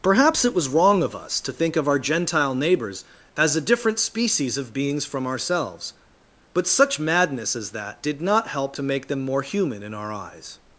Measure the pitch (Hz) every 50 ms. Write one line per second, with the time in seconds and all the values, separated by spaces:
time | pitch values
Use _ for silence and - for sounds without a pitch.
0 | - 185 190 226 277 320 311 - - 247 - 185 147 131 131 160 175 196 208 190
1 | 151 113 - 90 - - - - - - - - 165 165 160 165 139 143 143 139
2 | 117 127 156 170 175 165 175 156 143 139 131 127 143 170 185 151 117 101 95 -
3 | - - - - - _ _ - 156 156 139 160 143 151 240 240 - 220 220 214
4 | - - - 226 240 226 - - 143 123 110 139 135 117 107 135 143 139 143 147
5 | 135 - - 135 131 127 131 123 - - 180 175 135 98 87 85 - - - _
6 | _ _ _ _ _ _ _ _ _ _ _ 175 175 - - - 185 185 - -
7 | 156 156 165 175 180 156 139 120 110 - - 120 107 92 104 110 104 101 107 -
8 | - 147 147 139 165 190 208 220 220 - - 143 139 139 - - 139 139 139 139
9 | 135 - 147 135 135 131 131 139 135 - - 202 190 147 113 101 101 104 107 104
10 | 107 107 107 101 92 82 80 85 - - - - _ _ _